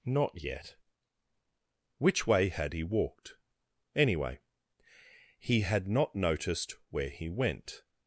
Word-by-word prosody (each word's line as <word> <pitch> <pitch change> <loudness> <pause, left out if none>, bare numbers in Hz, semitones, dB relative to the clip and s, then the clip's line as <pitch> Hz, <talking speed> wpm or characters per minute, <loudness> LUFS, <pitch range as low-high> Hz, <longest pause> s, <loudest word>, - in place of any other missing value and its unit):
Not 140 +3 +2
yet. 75 - -8 1.2
Which - - +4
way 95 +1 +5
had 80 -4 -4
he 80 -1 -3
walked? - - -3 0.6
Anyway: 60 - +2 1.0
he 115 -3 +2
had 100 -1 0
not 125 +2 +2
noticed 85 -6 -1
where 70 - -3
he 80 +3 -8
went. - - -3
95 Hz, 110 wpm, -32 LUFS, 80-110 Hz, 1.2 s, way